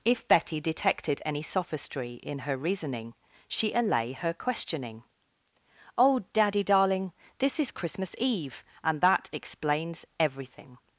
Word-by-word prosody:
If 240 +1 +1
Betty 165 -2 +4
detected 160 -2 0
any 150 -1 -3
sophistry 150 -8 -2
in 145 -1 -6
her 135 0 -3
reasoning, 135 - -3 0.3
she 215 - +1
allay 130 - +1
her 165 +4 -2
questioning. 140 - -3 0.9
"Oh, 260 +1 +5
daddy 205 -2 +3
darling, 190 -2 +3 0.2
this 275 +3 +2
is 290 -5 +3
Christmas 180 +2 -2
Eve, 200 - -2 0.2
and 155 -1 0
that 180 +1 +4
explains 155 +2 -2
everything. 135 -4 -3
160 Hz, 125 wpm, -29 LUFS, 140-200 Hz, 0.9 s, Oh